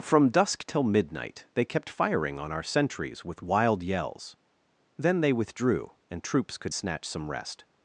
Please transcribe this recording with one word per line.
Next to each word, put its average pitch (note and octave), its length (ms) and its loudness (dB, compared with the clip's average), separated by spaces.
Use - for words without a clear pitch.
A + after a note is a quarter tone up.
From D3 280 6
dusk F3+ 360 2
till D3 180 0
midnight D#2+ 680 0
they B2 100 0
kept - 260 -4
firing D#3 520 -2
on D3+ 120 -6
our - 120 -4
sentries - 600 -2
with - 200 -10
wild G2+ 400 4
yells. F2 520 -6
Then E3+ 240 2
they C#3+ 120 4
withdrew, A2+ 600 0
and E2+ 140 -8
troops - 340 -2
could - 180 -8
snatch E2 340 -6
some D2+ 240 -6
rest. - 360 -10